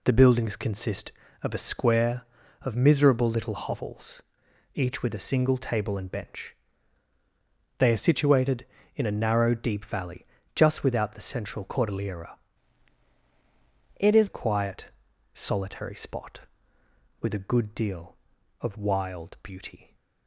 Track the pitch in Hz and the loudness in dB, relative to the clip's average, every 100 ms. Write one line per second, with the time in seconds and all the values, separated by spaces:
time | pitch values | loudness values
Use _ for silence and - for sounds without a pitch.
0 | - 117 127 117 113 - 113 101 - 98 | 2 8 8 6 0 -4 -4 -4 -4 -4
1 | - _ - _ 117 - - - 120 113 | -8 _ -20 _ -6 -2 -2 0 2 2
2 | 117 120 - _ - _ 131 113 135 143 | 0 -2 -10 _ -20 _ -6 4 4 6
3 | 143 120 117 113 113 104 - - - - | 6 4 2 0 -4 -6 -6 -6 -8 -12
4 | - - _ _ _ _ _ - 127 - | -18 -20 _ _ _ _ _ -4 -2 -2
5 | 120 104 - 131 127 131 - 117 104 98 | -4 -2 -2 0 2 0 0 -2 0 -4
6 | 92 98 95 - - _ _ _ _ _ | -4 -8 -8 -14 -16 _ _ _ _ _
7 | _ _ _ _ _ _ _ _ 123 113 | _ _ _ _ _ _ _ _ 2 4
8 | - 151 143 135 127 127 - _ _ - | 2 2 4 4 2 -4 -6 _ _ -4
9 | 117 104 110 113 117 117 120 104 - 110 | -2 0 2 4 2 2 -2 -4 -4 -6
10 | 87 85 _ _ _ - 156 - 139 113 | -6 -12 _ _ _ 4 4 4 0 0
11 | 107 - - 123 104 - 95 - 110 98 | -2 -4 -6 -6 -6 -10 -6 -2 -2 -2
12 | 101 87 82 - _ _ _ _ _ _ | -6 -8 -12 -16 _ _ _ _ _ _
13 | _ _ _ _ _ _ _ _ _ _ | _ _ _ _ _ _ _ _ _ _
14 | 208 214 202 - 120 104 101 - - _ | 4 6 4 -2 -2 0 -2 -6 -18 _
15 | _ _ _ - - 104 95 - 98 101 | _ _ _ -8 -2 -2 -2 -8 -10 -10
16 | - - - - - _ _ _ _ _ | -8 -10 -10 -18 -20 _ _ _ _ _
17 | _ _ 117 104 - 123 107 - 110 87 | _ _ -4 -4 0 0 0 -4 -4 -4
18 | 85 _ _ _ _ _ 117 107 104 98 | -12 _ _ _ _ _ -8 -4 0 0
19 | 95 90 82 - - 92 - - - _ | -2 -8 -12 -14 -14 -12 -14 -16 -20 _
20 | _ _ | _ _